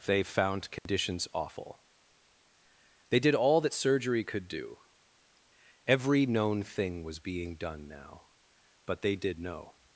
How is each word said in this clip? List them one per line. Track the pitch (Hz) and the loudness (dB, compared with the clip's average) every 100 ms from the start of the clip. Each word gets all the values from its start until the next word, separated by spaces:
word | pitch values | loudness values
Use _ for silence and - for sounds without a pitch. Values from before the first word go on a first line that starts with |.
They | - 98 | 2 2
found | 95 - 95 98 - | 2 0 2 -2 -6
conditions | - - 98 - 90 - | -10 -2 -2 -2 -4 -4
awful. | - 76 - 76 - _ _ _ _ _ _ _ _ _ _ _ _ _ | -4 -6 -8 -14 -16 _ _ _ _ _ _ _ _ _ _ _ _ _
They | 123 | 4
did | 147 | 4
all | 139 127 160 | 4 4 4
that | 151 | 2
surgery | - 135 135 123 117 | 0 2 2 2 0
could | 104 104 90 | 0 -6 -6
do | 76 58 57 _ _ _ _ _ _ _ _ - _ - | -8 -8 -14 _ _ _ _ _ _ _ _ -20 _ 2
every | 135 131 143 | 2 4 4
known | 135 113 107 104 | 4 4 2 0
thing | 98 - 95 87 | -2 -2 -2 -2
was | 80 78 | -8 -8
being | - 90 87 | -6 -4 -4
done | 80 85 78 73 | -6 -8 -8 -12
now, | 73 71 - - _ _ _ _ _ | -16 -16 -20 -20 _ _ _ _ _
but | - 92 | -6 -2
they | 104 | 0
did | 98 95 82 | 0 -2 -4
know. | 90 78 78 _ _ | -6 -8 -14 _ _